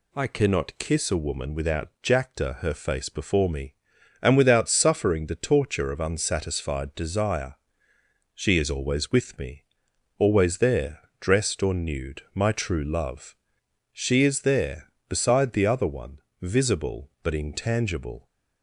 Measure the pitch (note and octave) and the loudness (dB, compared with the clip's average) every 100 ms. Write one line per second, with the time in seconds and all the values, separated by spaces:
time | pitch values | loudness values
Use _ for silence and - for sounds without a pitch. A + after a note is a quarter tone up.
0 | _ C#3 C3 - G#2 F#2 - _ - D3+ | _ -6 -6 2 4 4 0 _ -2 0
1 | - F2+ D2 C2 C2 D#2 D#2+ D2+ - _ | 0 -2 -2 -4 -6 -2 -2 -2 -6 _
2 | - B2 C3 - C#2 C2 E2 C#2+ - C2+ | 2 2 2 -4 -4 -2 -4 -4 -4 -6
3 | - - - G2 F#2 D2+ C2+ _ _ _ | -6 -10 -2 0 0 -2 -10 _ _ _
4 | _ _ A#2+ C3+ B2+ A#2 A2 - D#3 D#3+ | _ _ 4 6 6 4 4 2 2 2
5 | G2+ D#2+ D#2 E2+ - D3 C3+ - C#2 C#2+ | 0 -2 -4 -8 2 2 2 -4 -4 -4
6 | D#2+ E2 - E2 D#2 - - C#2 C#2+ - | -4 -4 -4 -4 -4 -8 -4 -6 -6 -8
7 | E2 G2 G#2+ D#2+ C2+ - _ _ _ _ | -4 -2 -2 -4 -6 -14 _ _ _ _
8 | _ _ _ - - F2 C#2+ C#2 C#2 C#2+ | _ _ _ -4 2 2 2 -2 -2 -2
9 | - B2+ - - C2 C#2 _ _ _ _ | 2 0 0 -12 -12 -12 _ _ _ _
10 | _ _ G#2 G#2 F2+ E2+ B2 A2 C#2+ D#2 | _ _ 4 6 4 2 2 2 -2 -10
11 | _ _ - G2 - - G2 F#2 E2 C#2+ | _ _ 2 2 2 -2 -2 0 -2 -4
12 | C2 C#2 _ F#2+ G#2 G#2+ - E2+ C#2+ E2 | -8 -14 _ 0 0 0 -2 -2 -2 -4
13 | C#2+ B1 - _ _ _ _ _ _ - | -4 -8 -18 _ _ _ _ _ _ -8
14 | - B2+ C#3+ C#3 C3+ C3+ D2 D#2 - _ | 2 4 4 2 0 0 0 -6 -16 _
15 | _ - - B2+ C3+ G#2+ G2 B2+ F2 C#2 | _ -2 2 2 2 2 2 2 -2 -4
16 | A#1+ C#2+ _ _ F2+ A#2+ C3 E2+ C#2+ A1 | -12 -18 _ _ 0 0 2 0 -2 -8
17 | C2+ _ E2+ D2+ D2+ D#2 A2+ A#2 A2+ D#2+ | -14 _ -4 -4 -4 -6 -4 -2 -2 -4
18 | A#1+ A#1 _ _ _ _ | -8 -12 _ _ _ _